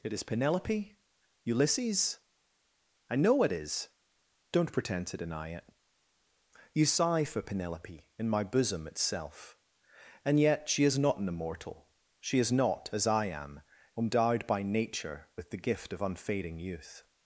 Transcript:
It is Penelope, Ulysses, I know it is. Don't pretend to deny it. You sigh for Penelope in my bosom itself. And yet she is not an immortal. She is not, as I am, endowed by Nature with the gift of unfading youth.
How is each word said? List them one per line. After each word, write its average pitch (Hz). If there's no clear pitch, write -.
It 101
is -
Penelope, 180
Ulysses, 151
I 120
know 226
it 143
is. 76
Don't 170
pretend 92
to -
deny 80
it. 85
You 156
sigh 165
for 113
Penelope 87
in 113
my 107
bosom 98
itself. -
And 147
yet 151
she 143
is 135
not 139
an 98
immortal. 85
She -
is 117
not, 123
as 104
I 110
am, 73
endowed 117
by 101
Nature 98
with -
the 110
gift 101
of 87
unfading 92
youth. 87